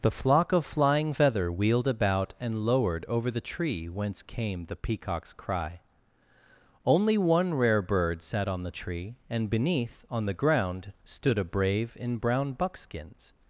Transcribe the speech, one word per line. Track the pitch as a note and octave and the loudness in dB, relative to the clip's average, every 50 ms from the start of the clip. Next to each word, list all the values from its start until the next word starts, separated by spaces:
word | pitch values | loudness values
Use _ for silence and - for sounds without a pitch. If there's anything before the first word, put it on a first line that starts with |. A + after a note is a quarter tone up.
The | - A2+ | 2 0
flock | - - - C3 C3+ D#3 F3 - | 0 2 2 4 4 4 4 4
of | F#3+ F3 D3 | 2 2 2
flying | - - D3+ C#3+ C#3 C#3+ D3+ D#3 D#3 | 0 0 2 4 4 4 2 0 0
feather | C#3+ - D3+ C#3 A2+ G#2 F2+ E2+ | 2 4 4 4 4 2 0 0
wheeled | F2 F2 G#2 G#2+ A#2 B2 B2 C#3 | 0 2 4 4 4 4 2 0
about | B2 G#2 G#2+ G2 F#2+ F#2+ F#2+ - - _ | 0 2 2 2 4 2 0 -2 -6 _
and | B2 A#2 A2 A2 G#2+ | -4 -4 -2 0 0
lowered | A2+ B2 C3+ A#2+ F#2 E2 E2 E2 - | 2 2 2 2 2 0 -2 -4 -2
over | A#2 A#2 A#2 B2 | -2 -2 -2 -2
the | A2+ A#2+ | -4 -4
tree | - - - - E3+ D#3+ A2 E2 E2 E2 | -6 -6 -6 -4 -4 -2 -2 -4 -6 -6
whence | E2+ G2+ G#2 G#2 G2 - | -4 -4 -4 -4 -4 -8
came | - - - - A2+ G#2+ F#2+ F2 F2 | -12 -10 -6 -4 -4 -4 -4 -6 -6
the | F2+ G2+ | -8 -8
peacock's | - - - A2+ - - - F2 D#2+ - - | -6 -4 -4 -4 -4 -4 -6 -6 -6 -6 -10
cry. | - - - - G2 F2+ D#2+ D#2 E2+ E2+ _ _ _ _ _ _ _ _ _ _ _ _ _ _ - _ _ _ _ _ _ | -16 -12 -6 -4 -4 -4 -4 -6 -8 -14 _ _ _ _ _ _ _ _ _ _ _ _ _ _ -20 _ _ _ _ _ _
Only | A#2+ C#3+ F3+ G#3 A3 A3 | 2 4 4 4 2 2
one | G#3+ F#3 E3 E3 E3+ F3+ F3+ E3 | 2 4 4 4 4 2 0 0
rare | C3+ B2 A#2 A2 G#2+ | 2 2 4 4 2
bird | F2+ F2 G2+ F#2 F2 E2 E2+ E2 | 2 2 2 2 2 0 -2 -4
sat | - - - G#2 G2 | -6 -4 -2 -2 -2
on | G2 F#2 F2+ | -2 -4 -4
the | F#2 F2 | -6 -8
tree, | - - - F#2 F2 E2+ F2 G#2 B2 _ _ - | -8 -8 -8 -6 -6 -6 -6 -10 -12 _ _ -6
and | A#2+ A2+ A2+ G#2 | -4 -2 -2 0
beneath, | A2+ A2 B2 E3+ F#3 C3+ A#2+ A#2 - - - _ | 0 0 2 2 0 0 -2 -4 -8 -18 -12 _
on | - A2+ G#2+ | -4 -2 -2
the | G2+ F#2+ | -2 -2
ground, | - C#3 D3+ D#3+ B2+ G2 F#2 F2+ F#2 F2+ G2+ - _ | 0 2 2 2 2 0 -2 -4 -6 -8 -12 -16 _
stood | - - - - - B2+ A#2 G2+ | -16 -14 -14 -2 0 0 2 2
a | F#2+ | -2
brave | E2 - G2 F#2+ F#2+ G2 G#2+ A#2 A#2 - E2+ | 0 0 2 2 2 2 0 -2 -4 -6 -8
in | A#2 A#2+ B2 A2+ | -4 -4 -4 -2
brown | A#2+ A#2+ A#2+ C3 C#3 C#3 | 0 0 0 0 -2 -4
buckskins. | B2+ - F3+ F#3 F#3 - - - - D#2+ D#2 D#2 - - - - _ _ _ | -2 -4 -4 -4 -4 -10 -12 -10 -10 -12 -12 -12 -16 -20 -20 -20 _ _ _